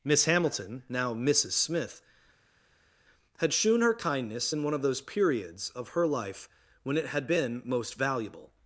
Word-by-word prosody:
Miss 150 Hz, +1 st, +5 dB
Hamilton, 155 Hz, -7 st, +1 dB
now 125 Hz, -1 st, -1 dB
Missus 145 Hz, +6 st, +3 dB
Smith, 165 Hz, -7 st, 0 dB, 1.4 s
had 165 Hz, -2 st, +1 dB
shewn 225 Hz, +2 st, +5 dB
her 235 Hz, -1 st, +5 dB
kindness 125 Hz, -, -2 dB
in 150 Hz, -1 st, -3 dB
one 150 Hz, +1 st, -1 dB
of 145 Hz, -, -2 dB
those 135 Hz, -1 st, 0 dB
periods 115 Hz, -, -1 dB
of 125 Hz, -1 st, -11 dB
her 170 Hz, -1 st, +1 dB
life 100 Hz, -10 st, -5 dB, 0.3 s
when 140 Hz, +4 st, -2 dB
it 160 Hz, -, -1 dB
had 145 Hz, 0 st, -3 dB
been 140 Hz, -8 st, 0 dB
most 125 Hz, -3 st, -3 dB
valuable. 130 Hz, -5 st, -3 dB
140 Hz, 160 wpm, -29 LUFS, 125-160 Hz, 1.4 s, Miss